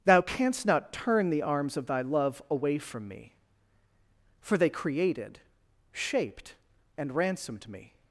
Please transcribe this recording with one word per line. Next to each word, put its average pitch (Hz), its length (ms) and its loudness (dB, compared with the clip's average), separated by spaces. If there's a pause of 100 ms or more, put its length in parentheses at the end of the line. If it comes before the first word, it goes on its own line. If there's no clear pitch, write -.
Thou 185 160 10
canst 254 440 -2
not 170 260 2
turn 214 380 2
the 151 120 2
arms 143 360 -2
of 135 80 -4
thy 131 160 -2
love 139 480 0
away 143 280 0
from 117 300 -10
me, 107 280 -16 (1040)
for - 180 0
they 165 120 4
created, 147 680 -2 (520)
shaped, - 640 -6 (420)
and 143 180 -6
ransomed 170 520 -4
me. 104 300 -18 (140)